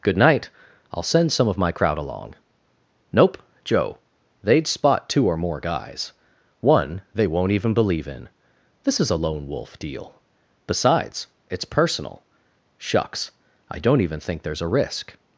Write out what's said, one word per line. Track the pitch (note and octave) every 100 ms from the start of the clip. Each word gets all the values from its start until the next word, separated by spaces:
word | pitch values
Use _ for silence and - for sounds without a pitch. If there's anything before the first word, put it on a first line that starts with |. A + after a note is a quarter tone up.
"Good | G#2 F2+
night...! | C#3 C3+ - _ - _ _
I'll | -
send | - E3 E3
some | - A#2
of | F2+
my | F2+
crowd | - F2 D2+
along." | C#2+ G#1 G#1+ - _ _ _ _ _ _ _
"Nope, | - F#3+ - _ _
Joe. | - G#2+ B1 - _ _ _ _
They'd | G2+ C#3 D3+
spot | - D3 C3 -
two | D3+
or | G#2+ E2
more | F2 D2
guys. | E2+ D2+ - - - _ _ _ _ _
One, | B2 D3 C#2 F2+ _
they | G2+ G2+
won't | E2 F#2
even | G2+ A2+
believe | A2 G#2 E2 C#2+
in. | C2 A#1+ _ _ _ _ _
This | - C4
is | C#3
a |
lone | E2+ D#2+ D2+ C#2+
wolf | C#2 A1 -
deal. | D#2 B1+ - _ _ _ _ _
Besides, | - - C3+ D#3 - - - _ _
it's | F2+
personal... | - - E3 - B1 - _ _ _ _ _ _
Shucks | - G#2+ - - - _ _ _ _
I | -
don't | F#2+ C#3
even | E2+ D#2
think | - E2
there's | D#2+ D#2
a | E2+
risk..." | B2+ - - - - _